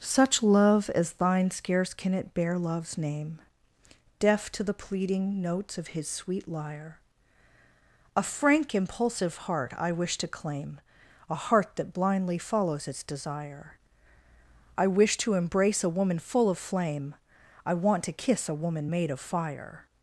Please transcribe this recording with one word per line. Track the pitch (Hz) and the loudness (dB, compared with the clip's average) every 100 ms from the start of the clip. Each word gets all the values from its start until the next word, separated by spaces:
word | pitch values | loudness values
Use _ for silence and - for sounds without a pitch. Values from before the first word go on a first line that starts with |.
Such | - - 262 - | 2 4 4 6
love | 214 202 208 208 202 | 6 8 8 6 2
as | - 170 | 0 0
thine, | - 180 185 185 | 0 2 4 2
scarce | - - 180 185 | -2 0 0 0
can | - 190 | -4 -2
it | 185 - | -2 -2
bear | - 170 180 | -2 0 0
love's | 170 165 160 - | -2 -4 -6 -6
name, | 151 147 151 160 _ _ _ _ _ - _ _ | -4 -4 -8 -10 _ _ _ _ _ -20 _ _
Deaf | 208 208 - | 4 4 -2
to | - | -6
the | 202 | -4
pleading | 202 - 196 190 190 190 202 | -6 -6 -4 -2 0 -2 -2
notes | 175 180 202 - | -2 -2 -6 -10
of | 160 | -8
his | 160 147 | -8 -8
sweet | - - 190 - | -8 -6 -6 -6
lyre, | 160 151 147 156 160 _ _ _ _ _ _ _ _ _ _ _ | -8 -8 -12 -14 -20 _ _ _ _ _ _ _ _ _ _ _
A | - | -4
frank, | - - 285 302 294 | -2 0 4 4 2
impulsive | 202 185 - 240 - 175 - | -2 -2 -2 -2 0 -4 -4
heart | - 165 120 - | -4 -2 -4 -4
I | 170 | -2
wish | 170 175 - | -2 -2 -4
to | 170 | -6
claim, | - 156 143 147 143 _ _ - - - | -6 -6 -6 -8 -14 _ _ -20 -20 -8
A | |
heart | 160 - 220 180 | -8 4 4 4
that | - - | -6 -6
blindly | - 190 196 180 175 | -2 0 0 0 -4
follows | - 220 185 147 - | -2 0 0 -2 -6
its | 135 | -10
desire. | - 143 156 147 147 143 151 - _ _ _ _ _ - _ - _ | -10 -8 -6 -8 -10 -14 -18 -20 _ _ _ _ _ -20 _ -20 _
I | - 190 | 0 2
wish | 190 214 - | 6 4 4
to | - | 0
embrace | 190 175 190 196 208 | 0 2 2 2 2
a | 180 | 0
woman | 170 196 165 | 2 0 0
full | - 254 220 | 0 2 4
of | 175 | 2
flame, | - 190 170 147 143 - _ _ - - | -2 -2 -2 -4 -6 -12 _ _ -20 -10
I | - | -4
want | 175 196 185 | 0 2 2
to | - | -2
kiss | - - 214 - | -4 0 0 0
a | |
woman | 151 170 160 147 | -2 -2 -2 -2
made | 175 165 | -2 -2
of | 135 | -4
fire. | - 175 160 131 - - - _ | -4 -4 -4 -8 -14 -16 -20 _